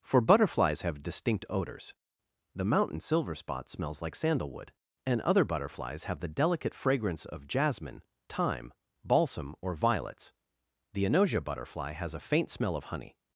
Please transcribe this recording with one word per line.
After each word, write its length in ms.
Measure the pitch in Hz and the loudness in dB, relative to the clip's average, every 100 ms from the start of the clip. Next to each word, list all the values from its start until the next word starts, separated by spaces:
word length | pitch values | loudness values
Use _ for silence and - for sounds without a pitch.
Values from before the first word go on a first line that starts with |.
For 180 | - 131 | 4 4
butterflies 640 | 117 220 208 - 85 78 | 6 6 6 4 2 2
have 220 | 87 71 | -2 -2
distinct 420 | 76 - - 107 - | -4 -2 0 -2 0
odors; 440 | 98 85 - - - _ _ _ _ _ | -2 -2 -8 -16 -20 _ _ _ _ _
the 100 | 92 | -2
mountain 340 | 95 160 208 - | 2 2 0 -4
silver 340 | - 160 110 | 0 0 0
spot 360 | 78 - 65 - | -6 -6 -6 -6
smells 320 | - 76 78 | -4 -4 -4
like 140 | 82 | -6
sandalwood, 580 | - 160 147 73 62 - _ _ _ | -2 0 0 -2 -6 -14 _ _ _
and 160 | - 120 | -2 0
other 240 | - 190 | 4 2
butterflies 600 | 104 80 71 - 62 76 | 2 0 -4 -6 -8 -6
have 140 | - 82 | -6 -4
the 80 | 82 | -4
delicate 460 | 78 160 175 - | 0 0 0 -2
fragrance 500 | - 135 135 104 80 | -2 0 2 0 -2
of 220 | - 78 71 | -6 -10 -4
jasmine, 560 | 127 151 123 71 53 _ _ _ | 0 0 0 -8 -10 _ _ _
thyme, 460 | - 170 65 58 - _ _ | -2 0 -2 -8 -16 _ _
balsam 520 | 92 135 165 - 69 - | 2 4 4 -2 -6 -6
or 120 | 92 | -6
violets. 600 | 80 117 101 53 - - _ _ _ _ _ _ | 2 2 2 -2 -10 -16 _ _ _ _ _ _
The 120 | 98 | 0
anosia 360 | 98 151 196 110 | 4 4 4 2
butterfly 520 | 73 64 60 - 71 | 0 -6 -6 -6 -6
has 200 | 78 85 | -4 -4
a 120 | 73 | -6
faint 240 | - 156 - | 0 0 0
smell 260 | - 107 | -2 -2
of 100 | 78 | -2
honey. 300 | - 76 52 _ _ | -4 -8 -8 _ _